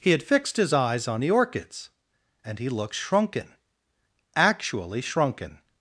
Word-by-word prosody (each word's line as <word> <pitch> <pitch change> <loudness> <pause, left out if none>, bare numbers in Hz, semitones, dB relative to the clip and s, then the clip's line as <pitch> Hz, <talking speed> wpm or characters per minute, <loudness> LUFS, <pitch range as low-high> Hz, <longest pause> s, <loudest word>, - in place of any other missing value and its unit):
He 190 - +2
had 165 -3 +4
fixed 280 -3 +1
his 200 -8 +2
eyes 120 -4 +1
on 115 0 -3
the 145 +7 -1
orchids, 245 +3 0 0.6
and 110 0 -9
he 125 +3 -4
looked 110 -4 -5
shrunken, 200 +1 -1 0.8
actually 100 +8 +2
shrunken. 145 -1 -2
140 Hz, 145 wpm, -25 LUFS, -, 0.8 s, had